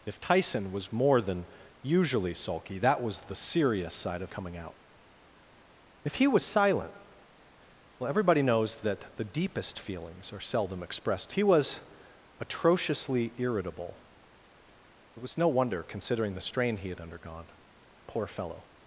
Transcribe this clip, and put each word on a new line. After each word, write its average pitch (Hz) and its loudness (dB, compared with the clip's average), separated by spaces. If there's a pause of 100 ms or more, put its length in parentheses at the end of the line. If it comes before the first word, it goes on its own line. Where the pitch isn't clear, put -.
If - -8
Tyson 123 2
was 98 -6
more 127 4
than 90 -2 (360)
usually 131 2
sulky, 90 -6
that 123 4
was 110 -4
the - -10
serious 110 0
side 87 -4
of 92 -8
coming 87 -8
out; 82 -12 (1300)
if - -4
he 269 4
was 262 4
silent, 190 2 (1040)
well, 123 -4
everybody 165 4
knows 113 4
that - -4
the 117 -4
deepest 131 -4
feelings 90 -10
are 101 -10
seldom 95 -2
expressed - -4
he 196 2
was 170 4 (600)
atrociously 139 0
irritable, 92 -4 (1160)
it - -14
was 123 -8
no 170 4
wonder, 123 2
considering 110 -2
the 92 -6
strain 120 0
he 92 -8
had 85 -8
undergone, 85 -12 (640)
poor 107 -2
fellow. 82 -8 (180)